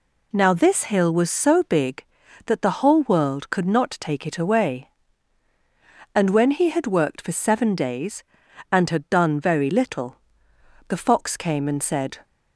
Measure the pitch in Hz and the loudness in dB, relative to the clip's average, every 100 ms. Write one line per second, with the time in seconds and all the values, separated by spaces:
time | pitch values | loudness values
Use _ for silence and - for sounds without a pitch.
0 | _ _ _ 202 190 175 339 392 - 202 | _ _ _ 0 2 4 2 2 -2 0
1 | 170 165 170 - 294 339 - 160 131 - | 2 2 0 0 2 2 2 0 -2 -8
2 | _ _ _ - - 226 202 - 277 311 | _ _ _ -20 -4 0 0 2 4 4
3 | 277 175 139 139 - - 180 226 233 - | 4 2 2 -4 -6 -4 0 0 -2 -8
4 | - 147 156 - 170 226 180 127 - _ | -6 -6 -6 -6 -2 0 0 -6 -14 _
5 | _ _ _ _ _ _ _ _ _ - | _ _ _ _ _ _ _ _ _ -20
6 | - 208 196 208 247 285 349 339 262 185 | -4 0 2 4 2 2 0 0 -2 -2
7 | 151 - - 170 - 220 226 185 127 123 | -2 -4 -10 -4 -2 0 0 -2 -4 -4
8 | 180 - _ _ _ - - 185 175 165 | -8 -12 _ _ _ -20 -2 0 0 -2
9 | - 185 170 147 180 160 139 202 262 - | 0 0 2 0 0 0 0 -2 -2 -6
10 | 123 - _ _ _ _ - - _ 180 | -10 -12 _ _ _ _ -20 -20 _ -4
11 | - 240 - - 175 147 143 143 - 147 | 2 0 0 -8 -4 -2 -2 -4 -2 -4
12 | 135 - _ _ _ | -4 -10 _ _ _